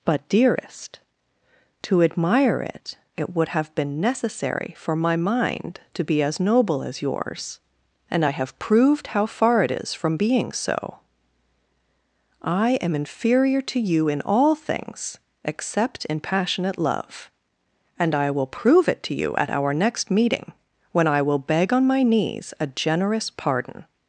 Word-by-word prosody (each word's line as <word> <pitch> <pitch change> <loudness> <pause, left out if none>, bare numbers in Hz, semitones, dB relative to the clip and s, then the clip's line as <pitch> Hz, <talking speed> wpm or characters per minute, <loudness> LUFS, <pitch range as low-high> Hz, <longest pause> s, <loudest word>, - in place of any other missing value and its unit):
But, 145 -3 -1
dearest, 245 +6 +1 0.8
to 180 -4 +3
admire 175 +11 +3
it - - -10 0.2
it 180 - -5
would 165 -1 +1
have 155 -2 -3
been 145 0 -3
necessary 230 -4 -2
for 160 - -3
my 165 +1 +1
mind 195 0 -2
to 175 - -2
be 150 -1 +1
as 150 +2 -2
noble 200 - +3
as 135 - -8
yours, 135 -2 -5 0.5
and 170 -3 +1
I 150 - +4
have 130 -2 -5
proved 260 +7 +4
how 205 0 0
far 225 0 +3
it - - 0
is - - -4
from 160 -1 -2
being 220 +5 +1
so. - - -4 1.4
I 205 +8 +1
am 170 -3 -1
inferior 255 - +1
to 260 -1 -3
you 165 -8 +1
in 145 -1 -1
all 270 - +4
things, 300 0 -7 0.3
except 230 +5 -3
in 155 0 -4
passionate 190 +1 -1
love, 160 -5 -4 0.7
and 165 -3 +1
I 145 -1 +1
will 140 -2 -1
prove 300 - +5
it - - 0
to - - -4
you - - -2
at - - 0
our 140 0 0
next 220 +8 0
meeting, 230 +6 +1 0.4
when 170 -2 +3
I 145 -1 +3
will 145 0 +1
beg 160 - +1
on 260 +1 +4
my 265 0 +3
knees 225 -4 +1
a 155 - -1
generous 185 +10 -1
pardon. - - -4
180 Hz, 155 wpm, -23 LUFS, 155-230 Hz, 1.4 s, prove